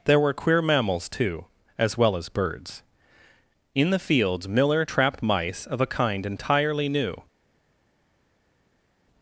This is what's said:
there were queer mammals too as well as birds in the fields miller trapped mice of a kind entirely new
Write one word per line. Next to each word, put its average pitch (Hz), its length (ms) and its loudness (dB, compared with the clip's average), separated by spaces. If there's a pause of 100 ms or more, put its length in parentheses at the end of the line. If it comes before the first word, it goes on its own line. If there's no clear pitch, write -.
there 147 140 6
were 147 140 2
queer 165 300 2
mammals 117 440 0
too 87 380 -4 (320)
as 113 200 0
well 110 180 4
as 82 140 -8
birds - 520 -6 (920)
in 151 160 4
the 190 80 0
fields 95 480 0
miller 139 360 2
trapped 135 400 0
mice 95 440 -2
of 120 160 -4
a 127 100 -2
kind 101 340 -2
entirely 143 640 -2
new 143 340 -4 (2000)